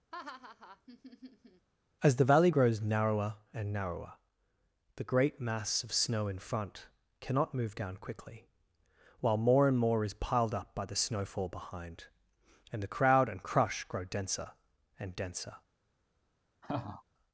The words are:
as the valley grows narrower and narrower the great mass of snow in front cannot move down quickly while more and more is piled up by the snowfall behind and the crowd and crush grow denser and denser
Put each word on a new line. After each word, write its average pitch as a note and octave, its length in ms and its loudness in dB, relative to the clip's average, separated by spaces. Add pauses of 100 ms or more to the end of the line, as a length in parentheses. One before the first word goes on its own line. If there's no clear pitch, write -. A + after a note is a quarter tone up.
(2000)
as C#3 140 6
the C3+ 80 4
valley D3+ 260 6
grows B2 320 4
narrower G#2+ 580 0 (140)
and G#2 200 -4
narrower F2 420 -6 (840)
the A#2+ 60 -6
great B2+ 360 2
mass A2+ 420 -4
of A2 100 -10
snow G#2+ 360 0
in F#2+ 100 -4
front G#2 500 -6 (320)
cannot C#3 360 0
move A2+ 180 -2
down F#2+ 220 -6
quickly - 520 -14 (720)
while A2 180 2
more B2+ 300 6
and C3 100 4
more A2+ 260 4
is G2+ 100 -4
piled A#2 400 0
up F#2+ 220 -6
by G2+ 100 -4
the G2+ 80 -8
snowfall G2+ 540 -2
behind F2 580 -10 (680)
and G#2 120 -4
the G2 40 -6
crowd C3 400 4
and F#2+ 140 -10
crush - 420 0
grow F#2 200 -6
denser F#2 480 -6 (480)
and F#2 160 -8
denser - 400 -8 (1800)